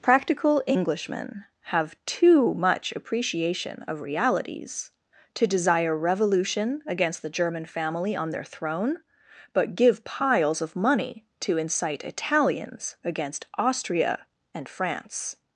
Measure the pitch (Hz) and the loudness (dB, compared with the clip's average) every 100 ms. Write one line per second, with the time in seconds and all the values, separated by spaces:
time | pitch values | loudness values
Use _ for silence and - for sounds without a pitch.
0 | - 262 - 302 302 294 - 180 185 156 | 6 4 4 0 2 2 2 0 0 -2
1 | - - - 202 - _ - 170 156 - | -6 -8 -8 -12 -18 _ -2 -2 -2 -8
2 | - - 349 320 226 165 185 - - - | -10 4 8 8 6 2 2 0 -4 -8
3 | - 233 240 165 165 180 - - - 156 | -4 -4 -2 -2 -2 -2 -6 -10 -10 -8
4 | 143 151 247 190 - - - - - _ | -6 0 0 0 -2 -10 -10 -12 -12 _
5 | _ _ _ - 220 190 175 170 165 156 | _ _ _ 0 2 4 4 2 2 0
6 | 170 190 214 190 190 - 220 294 - 175 | 0 2 2 2 0 -2 -2 -4 -6 -2
7 | 170 170 156 160 170 170 160 160 160 170 | -2 -2 -8 -2 -2 -2 -8 -6 -4 -2
8 | 196 165 160 151 147 - 156 165 226 339 | -4 -4 -4 -6 -10 -8 -6 -2 -4 -4
9 | _ _ _ - - 185 - 175 247 - | _ _ _ -20 -2 0 0 4 4 4
10 | - - 269 226 151 160 160 180 220 262 | -6 -4 2 2 2 0 -4 0 2 2
11 | - - _ _ - 165 160 - 165 147 | 0 -10 _ _ -2 -2 -2 -4 -4 -6
12 | - - - 302 240 - - - - - | -8 -8 0 2 2 0 -8 -12 -14 -8
13 | 175 170 143 156 - - 233 262 - 170 | -6 -4 -6 -8 -10 -2 0 0 -2 0
14 | - - - _ _ 170 135 - 185 123 | 0 -2 -8 _ _ -12 -12 -6 -4 -4
15 | - - - - _ | -10 -10 -10 -12 _